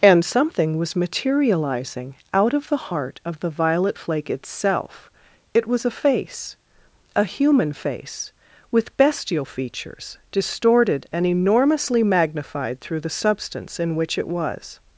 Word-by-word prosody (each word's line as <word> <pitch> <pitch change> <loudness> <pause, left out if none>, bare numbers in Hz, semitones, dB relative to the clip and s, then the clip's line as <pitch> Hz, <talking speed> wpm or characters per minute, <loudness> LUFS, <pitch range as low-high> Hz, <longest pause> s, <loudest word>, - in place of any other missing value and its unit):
And 180 -4 +9
something 180 - +1
was 170 +2 -3
materializing 165 - 0 0.2
out 210 +8 +4
of 290 0 -2
the 295 -4 -2
heart 145 -7 -5
of 170 -2 -7
the 175 - -2
violet 165 +5 +1
flake 155 -2 -4
itself. 195 +8 -3 0.4
It 230 -1 +3
was 245 0 -1
a 245 - +2
face 280 +4 -1 0.6
a 205 - +5
human 275 - +3
face, - - -7 0.4
with 230 -1 +1
bestial 270 - +3
features, 130 -2 -9
distorted 230 - +3
and 175 +2 0
enormously 235 +8 +3
magnified 150 - 0
through 160 -1 -5
the 165 - -5
substance 210 0 -2
in 165 -1 -1
which 160 0 -1
it - - -3
was. 170 -2 -5
180 Hz, 135 wpm, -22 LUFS, 155-235 Hz, 0.6 s, And